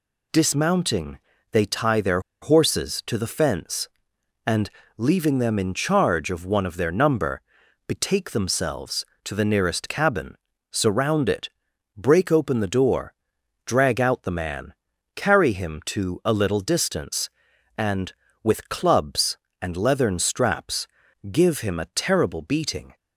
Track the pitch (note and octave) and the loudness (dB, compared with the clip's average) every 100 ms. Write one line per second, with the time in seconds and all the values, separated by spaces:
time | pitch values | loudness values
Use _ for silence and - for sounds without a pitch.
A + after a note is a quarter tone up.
0 | _ _ _ D#3+ D3+ C#3 D#3 F#3 F3 G#2 | _ _ _ 0 2 0 0 0 0 -2
1 | D2 C#2+ _ _ _ A2 G#2 - A2+ A2 | -4 -12 _ _ _ 0 0 -2 0 0
2 | F#2+ F2+ - _ - D#3+ D3+ - C2+ - | 2 -2 -4 _ 4 4 6 -2 -6 -8
3 | - A2+ A2+ - D3+ F2+ - - - _ | -6 -6 -6 0 0 0 -6 -10 -10 _
4 | _ _ _ _ - A2 G2+ - _ - | _ _ _ _ -2 0 -2 -8 _ -4
5 | B2 F#3 D#3 C3+ A#2 G#2+ F#2 F2+ - G3+ | 0 2 2 2 0 0 -2 -4 0 2
6 | D3 E2 D#2 F2 F2+ G2+ F#2 E2+ E2+ F2+ | 2 0 -2 -8 -2 0 0 -4 -4 2
7 | D3 A#2 D2+ C2 _ _ _ _ - G#2+ | 2 2 -2 -6 _ _ _ _ -10 -6
8 | - G3 F3+ A#2 F#2+ - E2 C2+ B1+ - | 0 -2 0 -4 -2 -2 -4 -6 -8 -8
9 | - _ - G2+ G#2+ G#2 F2 - - - | -10 _ -8 -2 0 2 0 -2 -8 -2
10 | D#3 F#2+ C2+ - _ _ _ - A2+ F#2+ | -2 -2 -10 -18 _ _ _ 0 2 2
11 | C#3 D#3 A2+ - - _ _ _ _ G#2 | 0 0 0 -2 -6 _ _ _ _ -2
12 | A#2 E3+ F3 D#3+ D3 B2 G2 A#2+ C3 D#2+ | 4 4 6 2 2 0 2 2 2 2
13 | - _ _ _ _ _ - A#2+ C3+ A#2 | -4 _ _ _ _ _ -2 2 2 2
14 | B2+ B2+ - F2 D#2+ C#2 C2 _ _ _ | 0 0 -4 -4 -6 -8 -12 _ _ _
15 | _ - G3 G3+ D3+ F#2 E2+ D#2 - A2 | _ -6 4 6 6 2 -6 -6 -6 -4
16 | F#2 F2 A2 G#2+ G2 G2+ F#2+ E3 - E2+ | -4 -2 0 2 2 0 0 -2 -2 -6
17 | C#2 - - _ _ _ _ - G#2+ F#2+ | -8 -8 -8 _ _ _ _ -6 -2 -2
18 | F#2 - _ _ A2 G#2 - - F3+ B2+ | -4 -10 _ _ 0 0 -2 -2 4 2
19 | D2+ - - - _ _ F2+ F2 A#2 C#3 | 2 -4 -4 -6 _ _ -8 -2 0 2
20 | A#2 F2 - - A#2+ C#2+ - - - _ | 0 0 -4 0 0 0 -6 -8 -8 _
21 | _ _ G2+ G#2 F3+ D3 G#2+ E2+ E2 - | _ _ -4 2 2 2 -4 -4 -6 -6
22 | - F#3 A2 E2 D#2 D3 D#3 - C2 _ | 0 0 0 -4 -4 -4 -4 -8 -12 _
23 | _ | _